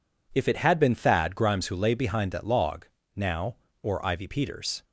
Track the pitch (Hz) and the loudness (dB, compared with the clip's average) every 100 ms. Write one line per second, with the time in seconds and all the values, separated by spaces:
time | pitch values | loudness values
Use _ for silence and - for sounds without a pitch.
0 | _ _ _ 135 127 - 151 175 139 113 | _ _ _ 0 0 2 2 4 4 4
1 | 139 95 82 92 110 98 - 90 107 120 | 4 4 2 0 0 2 -2 0 0 0
2 | 123 113 98 85 104 120 78 80 - _ | -2 -2 -2 -4 -2 0 0 -4 -16 _
3 | _ 101 98 82 101 - _ _ 110 90 | _ -4 -2 -2 -4 -8 _ _ -4 -2
4 | 92 87 95 139 131 - - - _ | -2 -4 -4 -4 -4 -6 -8 -10 _